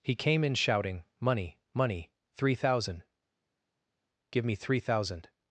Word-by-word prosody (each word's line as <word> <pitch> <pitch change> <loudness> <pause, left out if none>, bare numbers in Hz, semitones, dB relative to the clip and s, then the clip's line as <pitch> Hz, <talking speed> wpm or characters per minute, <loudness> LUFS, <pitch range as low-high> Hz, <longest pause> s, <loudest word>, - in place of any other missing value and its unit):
He 130 - 0
came 155 +6 +3
in 140 -3 +2
shouting, 95 -5 +2 0.2
'Money, 115 - 0 0.2
money, 105 -11 0 0.2
three 135 -1 +2
thousand! 110 -9 0 1.3
Give 125 -1 +1
me 115 -3 +1
three 130 +6 0
thousand! 105 -8 -2
115 Hz, 130 wpm, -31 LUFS, 95-130 Hz, 1.3 s, came